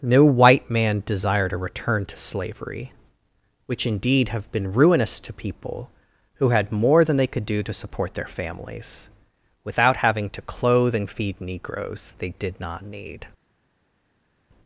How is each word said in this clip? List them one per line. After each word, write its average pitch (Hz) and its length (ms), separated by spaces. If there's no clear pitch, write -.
No 131 240
white 127 440
man 110 360
desired 98 480
a 95 40
return 101 480
to - 120
slavery, 101 760
which - 180
indeed 120 440
have 110 220
been 98 220
ruinous 139 460
to - 120
people - 600
who 135 140
had 107 220
more 131 340
than 151 120
they 135 100
could 117 180
do 104 160
to 104 100
support - 440
their - 120
families 98 840
without 120 340
having 107 340
to - 100
clothe 123 540
and 104 120
feed 98 320
negroes 95 760
they 95 120
did 95 300
not 85 240
need. 101 440